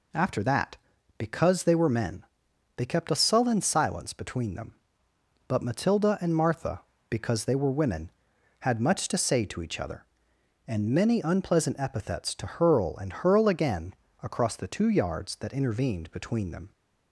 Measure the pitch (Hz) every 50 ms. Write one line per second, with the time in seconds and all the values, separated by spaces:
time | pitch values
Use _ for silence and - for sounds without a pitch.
0 | _ _ - 156 170 - - - 101 127 139 117 - - - _ _ _ _ _
1 | _ _ _ _ 113 - - - 160 180 185 170 - 175 170 165 170 151 117 117
2 | 110 82 - - - _ _ _ _ _ _ _ _ _ _ - 123 127 - 170
3 | - - 160 - - - 220 226 247 240 233 196 - - - 156 143 98 - 85
4 | - - - - 113 - - 127 120 107 85 76 - - - _ _ _ _ _
5 | _ _ _ _ _ _ _ _ _ _ 127 131 - - 117 - - 185 202 208
6 | 202 208 208 - 175 170 165 160 160 165 156 - - - - - _ _ _ _
7 | _ _ 117 110 - - 117 107 - - 123 139 143 139 131 147 160 127 87 78
8 | 82 90 _ _ _ _ _ _ _ _ _ _ - 131 120 107 113 147 190 -
9 | - - - 185 - - 147 123 104 - - 87 85 82 - - - - 80 -
10 | _ _ _ _ _ _ _ _ _ _ _ _ _ - 113 107 104 107 127 165
11 | 202 226 240 214 - 156 180 190 - - 180 165 - 147 - - 135 - - 110
12 | - - 87 - - - - - - - - - 165 170 156 117 92 78 - -
13 | 98 98 - - - 180 196 214 220 214 185 151 165 139 98 85 82 90 - _
14 | _ _ _ _ - 127 - - 123 110 - - 101 - - - 208 226 214 170
15 | 107 87 80 80 90 - - _ 110 107 - 139 135 127 107 110 139 131 101 85
16 | 80 - - - - - 120 117 101 85 80 80 - - _ _ _ _ _ _
17 | _ _